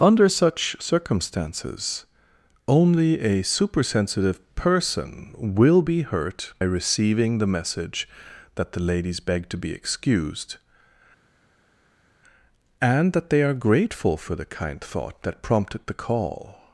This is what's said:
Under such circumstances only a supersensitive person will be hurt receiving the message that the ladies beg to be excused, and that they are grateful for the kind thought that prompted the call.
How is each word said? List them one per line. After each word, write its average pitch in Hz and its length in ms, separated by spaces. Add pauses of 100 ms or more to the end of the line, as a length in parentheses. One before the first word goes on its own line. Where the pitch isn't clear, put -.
Under 202 280
such - 500
circumstances - 1300 (600)
only 165 520
a 98 240
supersensitive 101 960 (160)
person - 1000
will 151 300
be 170 180
hurt 92 600
receiving 107 760
the 104 80
message 85 640 (480)
that - 160
the 87 80
ladies 87 400
beg 90 300
to 87 60
be 85 160
excused, - 840 (2250)
and 139 300
that 170 180
they 147 140
are 143 100
grateful 120 640
for 82 200
the 80 100
kind 73 340
thought - 440
that - 180
prompted 107 460
the - 80
call. - 680 (120)